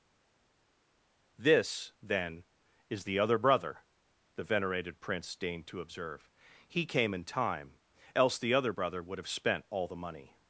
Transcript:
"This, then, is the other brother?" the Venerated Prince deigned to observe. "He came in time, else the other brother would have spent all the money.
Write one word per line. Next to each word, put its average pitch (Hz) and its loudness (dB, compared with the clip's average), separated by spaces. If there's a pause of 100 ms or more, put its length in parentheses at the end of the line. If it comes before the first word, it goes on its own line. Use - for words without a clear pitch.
(1400)
"This, 123 6 (100)
then, 87 -2 (460)
is 101 -6
the 95 0
other 110 4
brother?" 107 2 (500)
the 95 -6
Venerated 92 -2
Prince 90 -6
deigned 87 -6
to 92 -8
observe. 80 -12 (380)
"He 170 -4
came 113 0
in 87 -6
time, 82 -4 (360)
else 127 4
the 120 0
other 127 2
brother 90 -4
would 90 -8
have 87 -10
spent 92 -2
all 92 -4
the 92 -10
money. 82 -12 (160)